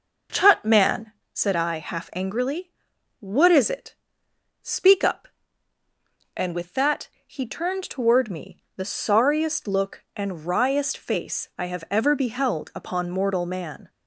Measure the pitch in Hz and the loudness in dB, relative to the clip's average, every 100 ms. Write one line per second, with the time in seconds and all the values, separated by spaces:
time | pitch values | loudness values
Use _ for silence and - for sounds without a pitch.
0 | _ _ _ - 381 - 214 220 185 - | _ _ _ 2 4 4 4 4 4 0
1 | 226 _ _ - 208 175 170 160 - 226 | -8 _ _ -4 -2 0 -2 -4 -6 -8
2 | - - 190 220 254 311 370 _ _ _ | -6 -6 -4 -2 -2 -4 -8 _ _ _
3 | _ _ 190 214 349 339 - - - _ | _ _ -2 4 6 6 4 -4 -8 _
4 | _ _ _ _ _ _ - - 370 392 | _ _ _ _ _ _ -10 2 4 6
5 | 165 - - _ _ _ _ _ _ _ | 2 -2 -12 _ _ _ _ _ _ _
6 | _ _ _ - 180 170 175 - 285 - | _ _ _ -6 -4 -4 -4 -2 0 -2
7 | - _ _ - 254 - 339 381 359 - | -8 _ _ -8 -6 -4 -4 -4 -6 0
8 | 233 247 233 165 - - _ - 190 - | 4 4 2 -8 -10 -18 _ -8 -8 -6
9 | - 208 262 302 311 - - 190 196 - | 2 4 4 2 0 -4 -2 0 0 -6
10 | _ - 202 170 156 185 262 285 269 - | _ -6 -6 -6 -2 0 2 0 -2 -8
11 | - 190 170 - - - 180 180 - 208 | -4 -4 -4 -10 -10 -8 -6 -6 -2 0
12 | 254 277 247 220 269 160 - 175 - 180 | 2 2 0 0 -2 -2 -6 -12 -4 -4
13 | 175 185 196 190 175 185 170 139 170 _ | -2 -2 0 0 -2 -4 -6 -10 -18 _